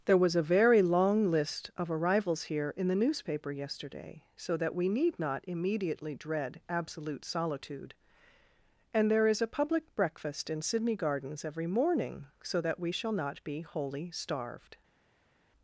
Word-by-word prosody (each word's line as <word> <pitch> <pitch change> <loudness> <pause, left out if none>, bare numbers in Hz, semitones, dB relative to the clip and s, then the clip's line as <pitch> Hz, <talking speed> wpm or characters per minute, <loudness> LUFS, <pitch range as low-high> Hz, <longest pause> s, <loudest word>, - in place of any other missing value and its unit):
There 195 - +8
was 180 -1 +4
a 170 - +5
very 205 +8 +7
long 190 +3 +4
list 155 -2 0
of 175 -2 -3
arrivals 170 +1 +2
here 150 -2 -3
in 185 0 -1
the 185 - +2
newspaper 190 - 0
yesterday, 140 +2 -9
so 170 -2 -3
that 160 0 -1
we 180 +1 +1
need 315 - +1
not 135 -4 -2
immediately 175 -4 -2
dread 150 -2 -5
absolute 160 -4 -5
solitude; 150 -4 -5 1.0
and 215 0 +5
there 220 0 +5
is 220 +1 +3
a 230 - -3
public 315 +2 -1
breakfast 155 -7 -2
in 155 0 -4
Sydney 230 +4 +1
Gardens 145 -4 -3
every 165 +2 -5
morning, 245 - 0 0.2
so 175 - -1
that 165 +1 -2
we 170 -1 -2
shall 220 +5 -2
not 145 -9 -3
be 150 0 -6
wholly 150 0 -6
starved. 140 -8 -7
170 Hz, 155 wpm, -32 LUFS, 150-205 Hz, 1.0 s, There